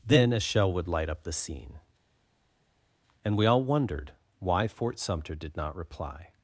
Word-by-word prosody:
Then 125 -4 +7
a 115 - +2
shell 100 -2 +3
would 90 -1 -3
light 80 -2 -1
up 75 +2 -7
the - - -7
scene, - - -6 1.4
and 105 -1 +1
we 105 - +5
all 120 +3 +6
wondered 130 - -1 0.3
why 90 +3 +2
Fort 120 +3 -4
Sumter 80 -2 -4
did 80 0 -11
not 75 0 -5
reply." 85 0 -11
90 Hz, 170 wpm, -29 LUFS, 80-115 Hz, 1.4 s, Then